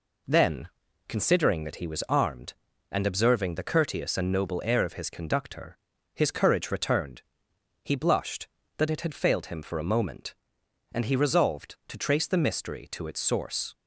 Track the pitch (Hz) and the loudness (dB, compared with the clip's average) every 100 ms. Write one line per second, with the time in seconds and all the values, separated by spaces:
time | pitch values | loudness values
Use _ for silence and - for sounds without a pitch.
0 | _ _ - 156 113 69 - _ _ _ | _ _ 0 4 4 2 -8 _ _ _
1 | - 110 - 175 143 82 78 - 85 78 | -6 -4 2 4 4 2 -4 -6 -6 -6
2 | - 143 98 64 64 - _ _ _ 101 | 0 0 0 -4 -16 -18 _ _ _ -2
3 | 98 95 117 117 92 85 - 165 151 90 | 0 2 4 4 0 -4 0 2 2 -2
4 | 69 - 90 95 95 87 107 120 90 - | -4 0 2 2 0 -2 0 2 0 -4
5 | 80 - 80 139 - - - - _ _ | -8 -8 -2 -2 -2 -14 -14 -18 _ _
6 | _ - 151 - 185 98 - 98 - 117 | _ -2 0 4 4 4 0 -4 2 0
7 | 71 62 _ _ _ _ _ _ - 139 | 0 -12 _ _ _ _ _ _ -4 0
8 | 160 117 - - - _ _ - 156 156 | 2 2 0 -12 -12 _ _ -2 -2 0
9 | 165 - 165 101 - 82 - 80 82 117 | -4 0 2 2 0 -8 -4 -4 2 2
10 | 92 58 - _ _ _ _ _ _ 117 | 0 -4 -14 _ _ _ _ _ _ -4
11 | 113 131 143 165 117 73 - - - 107 | 0 2 4 4 2 0 -10 -20 -16 -8
12 | - 147 - 180 135 - - 69 - - | 0 0 2 2 2 0 -6 -8 -10 -6
13 | 80 - - 113 58 - - - | -6 -4 0 0 -2 -6 -8 -12